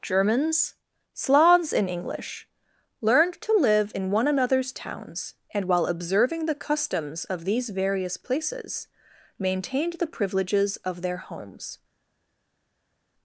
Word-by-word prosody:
Germans, 250 - +2 0.4
Slavs 325 +4 +5
in 200 - +2
English 175 -1 -6 0.5
learned 300 +11 +5
to 440 - -1
live 215 - +4
in 190 -1 -3
one 220 +7 +2
another's 260 -2 +2
towns - - -8 0.2
and 200 -2 -1
while 180 -2 +3
observing 200 - 0
the 310 - 0
customs 170 - -2
of 180 -3 -6
these 235 +5 0
various 190 -2 -1
places 315 - -4 0.5
maintained 235 - -1
the 345 0 -2
privileges 200 - 0
of 180 -1 -6
their 180 0 -2
homes. 100 - -11
210 Hz, 120 wpm, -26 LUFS, 185-295 Hz, 0.5 s, Slavs